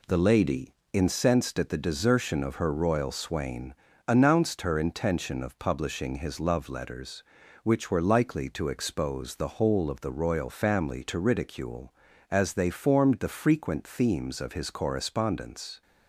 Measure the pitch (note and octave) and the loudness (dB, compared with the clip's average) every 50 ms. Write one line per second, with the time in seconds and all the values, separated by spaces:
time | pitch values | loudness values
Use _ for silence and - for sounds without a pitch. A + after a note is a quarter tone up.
0 | _ - F#2+ F2 F2 G2+ A#2 A2 F#2 C#2+ C2+ C2 C2 - _ _ _ _ - G2+ | _ 0 2 4 6 6 6 6 6 4 0 -4 -4 -12 _ _ _ _ 2 2
1 | F#2 F2 - - - B2+ B2 B2 A#2+ - - - D#2+ - - D#2 C#2 F2+ D#2+ C#2 | 2 2 2 2 4 4 4 4 2 0 -2 -2 -2 -2 -2 -2 -2 -2 -2 2
2 | G#2+ A#2+ B2 B2 - - E2 C#2+ C#2 C2+ - - F2 D#2+ D2 D2+ E2+ E2+ D#2+ D2+ | 4 4 4 4 2 -2 -2 -2 -2 -4 -4 -2 -2 -2 0 0 0 0 0 0
3 | C#2 C2 - - - - E2 D#2 C#2 C2 B1 A#1+ B1+ B1+ - _ _ _ _ _ | -2 -4 -6 -8 -6 -4 -4 -4 -4 -4 -6 -8 -10 -12 -14 _ _ _ _ _
4 | _ - A#2+ B2 C3+ C#3+ D#3+ E3+ E3 - - - - F2+ D#2+ D#2 D#2 E2+ - - | _ 2 4 6 6 6 6 4 2 0 -4 -4 -2 -2 0 2 0 0 -2 0
5 | - G#2+ F2 D#2+ - - C#2 B1+ C2 B1+ - _ - G2 D#2+ C#2+ D#2 C#2 - - | 0 0 0 0 -2 -4 -6 -6 -6 -8 -10 _ -2 -2 -2 0 -2 -6 -4 -6
6 | C#2+ C2 C2 C2+ D2 D2+ C#2+ - D#2 E2+ E2+ E2 C#2+ - C2 B1 B1+ C2 B1 B1 | -6 -6 -6 -6 -6 -8 -6 -2 0 0 0 0 -2 -6 -8 -8 -8 -10 -10 -12
7 | C2 - - - _ _ _ - - - - - _ A2 A2+ A2 - - G2 F2 | -12 -14 -14 -16 _ _ _ -20 -20 -20 -20 -6 _ 0 0 0 0 -2 0 2
8 | E2+ F#2+ A2 A#2+ A#2+ - - D#2 C2+ C2+ _ - E2+ C#2+ B1+ - - - - - | 4 4 4 4 2 0 -4 -6 -6 -6 _ -4 -4 -4 -4 -4 -8 -6 -2 -2
9 | D#2+ C#2+ C2+ C2 B1+ B1 - _ D#2 D2 - - A2+ A2 G#2+ G2 E2 D2 C2+ B1 | -2 -2 -2 -6 -8 -10 -6 _ -6 -6 0 2 2 2 4 2 0 -2 -4 -4
10 | - C#2 B1+ C#2+ E2 E2+ E2 D#2+ C2+ B1 - - - G#2+ G#2 G2 D#2+ C#2 B1 B1+ | -6 -8 -4 -2 0 0 0 -2 -4 -6 -6 -2 0 2 2 2 0 -2 -4 -6
11 | B1+ - - E2+ F2+ A#2+ A#2+ F2 D#2+ - - - C2 A#1+ A#1+ B1 B1+ - _ _ | -8 -6 -4 0 2 2 2 0 -2 -6 -8 -10 -8 -8 -8 -12 -14 -16 _ _
12 | _ _ _ _ _ _ F#2+ G2 G2 F2+ - G2+ F2+ F2 F2 - - D3 C#3 C#3 | _ _ _ _ _ _ 2 2 2 2 0 0 0 0 -2 0 2 4 4 6
13 | C#3 C#3 B2+ - - E2 - - - D#3 D#3+ D3+ - - D#2+ C#2+ - - - - | 6 4 4 2 -2 -6 -6 0 2 2 2 2 2 -4 -4 -4 -6 -10 -2 0
14 | B2 A#2+ F#2+ C#2 B1+ B1+ C2 - - - - D2+ C#2+ - _ - - C#2+ C2+ C2+ | 2 2 2 0 -2 -6 -6 -6 -8 -6 -6 -6 -8 -6 _ -4 -2 -2 -2 -4
15 | - - _ A2+ A2 A2 F2+ - A#1 A#1+ A#1+ - - - - - _ _ _ _ | -6 -4 _ -2 0 0 -2 -4 -6 -12 -12 -14 -14 -14 -14 -18 _ _ _ _
16 | _ | _